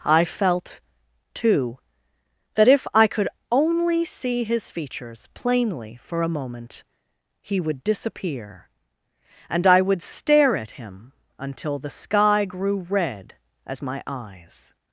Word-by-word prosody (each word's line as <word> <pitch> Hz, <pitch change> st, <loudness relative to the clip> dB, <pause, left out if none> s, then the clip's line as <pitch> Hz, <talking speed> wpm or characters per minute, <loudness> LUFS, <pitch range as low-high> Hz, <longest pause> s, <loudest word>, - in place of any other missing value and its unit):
I 160 Hz, +2 st, +5 dB
felt, 180 Hz, +1 st, -1 dB, 0.5 s
too, 130 Hz, -, +1 dB, 0.8 s
that 215 Hz, +1 st, +6 dB
if 270 Hz, +1 st, +7 dB
I 220 Hz, 0 st, +8 dB
could 205 Hz, -1 st, -1 dB, 0.2 s
only 335 Hz, +5 st, +2 dB
see 245 Hz, -6 st, -2 dB
his 230 Hz, -1 st, -2 dB
features 120 Hz, -7 st, -8 dB
plainly 205 Hz, -, -1 dB
for 170 Hz, +7 st, -5 dB
a 165 Hz, -, 0 dB
moment 125 Hz, -7 st, -5 dB, 0.6 s
he 195 Hz, -2 st, -2 dB
would 155 Hz, -5 st, -4 dB
disappear, 150 Hz, -, -4 dB, 0.8 s
and 175 Hz, +4 st, 0 dB
I 185 Hz, 0 st, +9 dB
would 190 Hz, -2 st, 0 dB
stare 295 Hz, +1 st, +4 dB
at 110 Hz, -, -8 dB
him 110 Hz, +2 st, -15 dB, 0.3 s
until 140 Hz, +2 st, -5 dB
the 145 Hz, +2 st, -8 dB
sky 210 Hz, 0 st, +3 dB
grew 195 Hz, +1 st, -3 dB
red 170 Hz, -, -3 dB, 0.3 s
as 135 Hz, -1 st, -7 dB
my 135 Hz, 0 st, -6 dB
eyes. 100 Hz, -11 st, -10 dB
175 Hz, 130 wpm, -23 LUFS, 130-215 Hz, 0.8 s, I